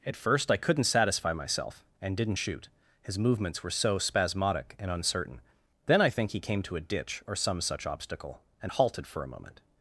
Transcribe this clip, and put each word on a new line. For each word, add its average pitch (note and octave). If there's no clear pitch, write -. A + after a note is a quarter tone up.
At C3+
first C3+
I G#2
couldn't C#3+
satisfy G2+
myself C#2+
and F#2+
didn't G#2+
shoot, -
his F#2+
movements G#2+
were F2
so G2+
spasmodic F#2+
and G2
uncertain; F2
then F3+
I E3+
think A2
he G#2
came G2+
to -
a E2
ditch -
or G#2
some F#2
such -
obstacle D2
and F#2
halted -
for D2+
a C2+
moment. A1